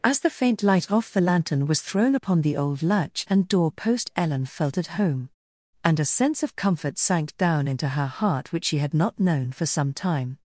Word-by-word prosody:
As 260 +4 +3
the 335 - +2
faint 245 -7 0
light 195 -2 +3
off 225 +2 +1
the 195 - +3
lantern 165 -5 +2
was 155 0 +1
thrown 235 +7 +2
upon 190 -10 +1
the 150 -1 0
old 145 +1 -2
latch 180 -3 0
and 195 -2 +3
door 175 -5 +2
post, 230 - -2
Ellen 140 -6 0
felt 140 +2 -4
at 175 -2 -1
home; 160 -8 -2 0.6
and 160 -2 +4
a 150 - +1
sense 275 - +1
of 300 - -4
comfort 165 -8 -1
sank 165 -6 0
down 165 -6 +1
into 135 +1 -2
her 140 +1 -1
heart 145 0 -2
which 165 -1 -4
she 155 - +1
had 145 0 -2
not 160 +2 0
known 150 -10 +1
for 165 - -3
some 140 -2 0
time. 140 -6 -3
165 Hz, 215 wpm, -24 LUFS, 145-195 Hz, 0.6 s, and